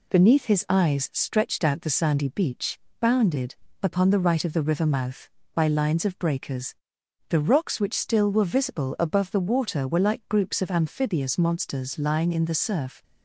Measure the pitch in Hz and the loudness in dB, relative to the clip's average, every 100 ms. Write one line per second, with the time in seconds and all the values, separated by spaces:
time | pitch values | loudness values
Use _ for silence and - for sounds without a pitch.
0 | _ 175 185 277 - 196 - 190 170 143 | _ 4 6 6 2 -2 2 2 2 0
1 | - - - 214 208 - 156 139 151 - | -4 -6 -2 -2 -2 0 0 0 -4 0
2 | 156 143 139 - 156 123 - - - _ | 0 0 -2 -2 -2 -2 -10 -10 -20 _
3 | 233 254 208 143 127 - - - 185 180 | 0 2 2 0 -6 -10 -20 -4 -4 2
4 | 185 196 175 165 170 160 147 151 156 135 | 2 4 2 0 0 -2 0 0 0 0
5 | 127 - - _ - - 156 151 151 165 | -2 -8 -20 _ -8 -2 0 2 0 0
6 | 208 - 165 135 - 131 127 - _ _ | -2 -2 -2 -2 -4 -8 -8 -14 _ _
7 | _ _ _ 160 151 285 - - 202 - | _ _ _ 0 2 2 0 -4 -4 -4
8 | - 220 208 202 185 247 - - 131 - | -2 2 2 2 0 0 -2 -4 -4 -2
9 | 160 196 196 202 180 247 233 151 131 170 | 0 0 0 -2 0 -2 -2 -2 0 0
10 | 202 220 _ 214 185 - 180 175 160 - | 0 -2 _ -2 0 -4 -2 0 -2 -2
11 | 262 156 135 - 170 170 - 135 131 - | -2 -2 -2 0 0 0 -4 -6 -6 -4
12 | 147 156 170 165 165 160 - 185 131 - | -2 0 0 0 0 -2 -2 -2 -4 -10
13 | _ _ | _ _